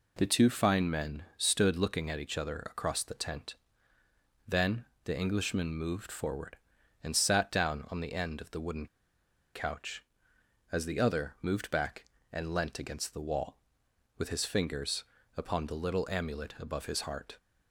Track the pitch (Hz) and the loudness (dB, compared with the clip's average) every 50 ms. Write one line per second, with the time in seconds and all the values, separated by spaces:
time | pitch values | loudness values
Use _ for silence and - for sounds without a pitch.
0 | _ _ _ - 101 101 - - 120 120 - - - 101 95 95 90 87 80 78 | _ _ _ 0 2 2 8 8 8 8 8 6 4 6 6 6 4 2 2 0
1 | 76 76 73 78 - - - - - - - - 104 95 85 87 98 101 - - | 0 -2 -4 -8 -10 -14 -8 -2 0 0 4 6 6 4 6 4 0 0 0 -2
2 | 80 78 78 73 76 - - - 73 76 76 82 - - - - - 87 - - | -2 -2 -4 -4 -6 -4 -4 -4 -2 -2 -4 -6 -8 -8 -8 -2 -2 -2 -2 -2
3 | - - - - - - - - - - - _ _ _ _ _ _ _ _ _ | -4 -4 -6 -6 -6 -6 -6 -6 -8 -12 -16 _ _ _ _ _ _ _ _ _
4 | _ _ _ _ _ _ _ _ _ - 92 90 90 95 107 120 120 _ _ _ | _ _ _ _ _ _ _ _ _ 2 4 4 4 4 2 -2 -4 _ _ _
5 | _ - 80 69 92 95 101 104 98 - - 98 85 82 80 80 80 82 87 101 | _ -2 0 0 2 2 2 2 2 2 0 0 0 0 -2 -2 -2 -2 -2 -4
6 | - - - - - 78 69 71 78 - - _ _ _ _ _ _ _ _ _ | -6 -10 -8 -4 -4 -2 -2 -4 -8 -10 -12 _ _ _ _ _ _ _ _ _
7 | - 80 - - - - 101 101 101 - - 95 87 78 76 73 71 - 90 87 | -6 0 2 2 4 6 6 6 4 4 2 2 2 2 0 -2 -6 -6 -4 -4
8 | 85 78 - 90 87 85 78 76 - - - 85 80 85 80 78 76 - _ _ | -4 -2 -2 -2 -2 -2 -4 -6 -10 -8 -6 -6 -4 -4 -4 -4 -6 -8 _ _
9 | _ _ _ _ _ _ _ _ _ _ _ - - 78 71 - - - - - | _ _ _ _ _ _ _ _ _ _ _ -4 -4 -4 -4 -4 -8 -10 -10 -10
10 | _ _ _ _ _ _ _ _ _ _ _ _ _ _ - 85 80 82 78 73 | _ _ _ _ _ _ _ _ _ _ _ _ _ _ -2 -2 -2 0 0 2
11 | 117 - - 78 73 71 - _ - 87 95 104 - - - 78 73 73 - - | 2 4 2 0 -2 -4 -8 _ -2 0 0 0 -2 -2 0 0 0 -2 -6 -14
12 | - _ _ _ _ _ - 85 82 80 85 87 82 78 - - - - 76 76 | -20 _ _ _ _ _ -8 -6 -4 -2 0 0 0 -2 -4 -8 -8 -8 -6 -8
13 | - - - 80 76 76 76 71 - - - _ _ _ _ _ _ _ _ _ | -8 -8 -6 -8 -4 -2 -2 -2 -2 -4 -10 _ _ _ _ _ _ _ _ _
14 | _ _ _ - 92 - 82 73 - - - 104 87 78 78 69 71 - - - | _ _ _ -6 -4 -4 -2 -2 -2 0 2 2 2 2 -2 -4 -2 -4 -4 -6
15 | - _ _ _ _ _ _ - 80 - 87 85 78 71 80 78 85 90 90 95 | -6 _ _ _ _ _ _ -8 -4 0 0 0 0 -2 -4 -2 -2 0 2 0
16 | - - 95 90 85 78 71 73 76 - - - 78 76 - 76 - - 78 - | 0 0 0 -2 -2 -2 -4 -6 -8 -10 -10 -12 -8 -6 -6 -6 -4 -4 -4 -4
17 | - 73 71 67 - - - - _ _ _ _ _ _ | -4 -4 -6 -6 -8 -12 -20 -20 _ _ _ _ _ _